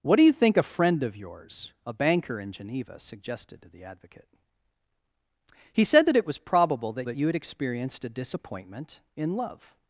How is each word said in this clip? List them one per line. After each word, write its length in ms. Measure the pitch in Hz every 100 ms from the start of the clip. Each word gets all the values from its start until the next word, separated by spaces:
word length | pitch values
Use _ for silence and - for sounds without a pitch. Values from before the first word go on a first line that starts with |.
What 140 | 135
do 80 | 226
you 80 | 320
think 260 | 277 226 202
a 60 |
friend 400 | - - 175 165
of 120 | 123
yours, 580 | 101 92 85 80 - - _
a 80 | -
banker 460 | 110 143 175 - 113
in 120 | 101
Geneva, 480 | 95 104 127 117 -
suggested 600 | - 107 - 120 - -
to 80 | 87
the 140 | 87
Advocate? 440 | 92 90 87 - _ _ _ _ _ _ _ _ _ _ _ _ _ _ _
He 100 | -
said 240 | 220 302 330
that 100 | 247
it 80 |
was 140 | 156 -
probable 520 | - 180 170 131 113
that 120 | 113
that 120 | 123
you 120 | 135 151
had 100 | 165
experienced 680 | - - 135 120 127 -
a 40 | 123
disappointment 920 | 117 127 180 - 95 95 107 156 - _ -
in 180 | 156
love. 420 | 202 240 80 _ _